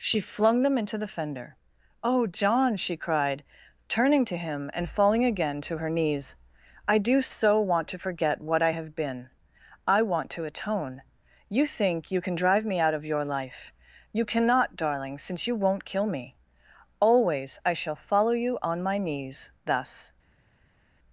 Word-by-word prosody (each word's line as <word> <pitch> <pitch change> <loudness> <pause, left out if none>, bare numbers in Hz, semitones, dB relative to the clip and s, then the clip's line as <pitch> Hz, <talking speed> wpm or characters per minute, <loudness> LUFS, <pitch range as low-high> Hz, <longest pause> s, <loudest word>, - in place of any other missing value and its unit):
She 220 - +4
flung 220 +4 +2
them 275 -1 +3
into 215 0 -3
the 215 0 -4
fender. 150 -9 -7 0.5
"Oh 245 0 +2
John," 225 +5 +2
she 180 -3 0
cried, 145 -3 -1 0.4
turning 265 +3 +4
to 180 -6 -4
him 150 -4 -6
and 175 0 -4
falling 210 +3 +4
again 165 -12 0
to 165 - -3
her 160 0 -4
knees, 150 -4 0 0.5
"I 210 - +5
do 245 +6 +3
so 215 -4 +4
want 175 -6 +1
to 185 - -6
forget 170 -5 -2
what 160 +1 +1
I 165 - +4
have 160 -1 -5
been. 130 -6 -5 0.6
I 200 +3 +5
want 175 -7 -2
to 165 - -4
atone. 155 -5 -4 0.5
You 275 +9 +2
think 190 - -2
you 185 - +1
can 180 0 -3
drive 185 +5 +3
me 190 -5 -1
out 160 -1 +3
of 155 -1 -4
your 150 -1 -2
life. 135 -3 -7 0.4
You 225 +2 +1
cannot, 230 +3 +2
darling 140 -3 -3
since 175 +7 -1
you 240 - 0
won't 195 -1 +1
kill 195 +1 -2
me. 130 - -6 0.6
Always 175 - +3
I 175 - +3
shall 155 -2 -2
follow 205 +6 +2
you 240 +1 0
on 170 +1 -2
my 195 +2 -1
knees, 140 -7 -2
thus." - - 0
180 Hz, 170 wpm, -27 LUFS, 155-215 Hz, 0.6 s, I